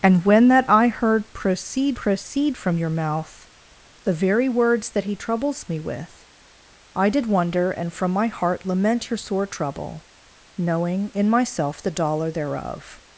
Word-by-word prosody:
And 185 Hz, -2 st, +6 dB
when 215 Hz, +4 st, +8 dB
that 260 Hz, 0 st, +7 dB
I 215 Hz, +3 st, +7 dB
heard 220 Hz, -2 st, 0 dB
proceed 250 Hz, +8 st, -2 dB
proceed 255 Hz, +7 st, -1 dB
from 180 Hz, -2 st, -1 dB
your 165 Hz, -1 st, -2 dB
mouth 160 Hz, -1 st, -4 dB, 0.6 s
the 190 Hz, -, +2 dB
very 200 Hz, +9 st, +2 dB
words 235 Hz, -2 st, +2 dB
that 205 Hz, -2 st, -2 dB
he 205 Hz, 0 st, -3 dB
troubles 240 Hz, +6 st, -4 dB
me 165 Hz, -2 st, -4 dB
with, 155 Hz, -, -10 dB, 0.7 s
I 190 Hz, +2 st, +3 dB
did 275 Hz, +1 st, 0 dB
wonder 180 Hz, -2 st, +1 dB
and 170 Hz, -1 st, -6 dB
from 185 Hz, +1 st, -2 dB
my 205 Hz, +4 st, +1 dB
heart 180 Hz, -4 st, -2 dB
lament 205 Hz, +7 st, 0 dB
your 230 Hz, -, -1 dB
sore 200 Hz, -1 st, -3 dB
trouble, 155 Hz, -2 st, -7 dB, 0.5 s
knowing 175 Hz, +3 st, -2 dB
in 205 Hz, +1 st, +2 dB
myself 230 Hz, -, 0 dB
the 195 Hz, -, -3 dB
dolour 160 Hz, -1 st, -2 dB
thereof.' 150 Hz, -4 st, -7 dB
195 Hz, 160 wpm, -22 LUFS, 170-230 Hz, 0.7 s, when